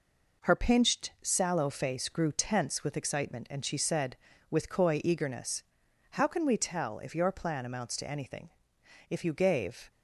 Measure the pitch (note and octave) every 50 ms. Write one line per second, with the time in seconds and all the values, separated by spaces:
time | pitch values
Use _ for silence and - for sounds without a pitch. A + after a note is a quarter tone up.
0 | _ _ _ _ _ _ _ _ - - F3 - - - A#3+ A#3+ A#3+ - - -
1 | - - - _ - - - - F#3 F3 F3+ E3+ C#3+ C#3+ - - D#3+ C3 B2+ B2
2 | - - _ - E3 D3+ - - - - A3 G3 D3+ C3+ - - - D3 - D#3
3 | - - - D3 C#3+ - - A#2 B2+ - C#3+ C#3+ C3+ - - C3 - - E3+ D#3
4 | C#3 B2+ - _ _ - - _ _ _ D#3+ D#3 - - - - F3+ E3+ D3+ D3
5 | - E3+ F3 D3 D#3 C3+ B2+ A#2+ - - - - _ _ _ _ _ _ _ _
6 | _ _ - F#3 - D4+ - F4+ D#4+ C#4+ A3+ G3 - - F3 E3+ C#3+ A2+ A2 -
7 | - B2 - D#3+ E3+ F#3+ F#3+ - - E3+ D#3 C3+ B2 B2 B2+ B2 A#2+ A#2+ - -
8 | - - D3 D3 C3 - - - - E3+ _ _ _ _ _ _ _ - - -
9 | - _ E3+ - - E3+ D3 - F#3 F#3+ E3+ B2+ G2+ F2 - - - - _ _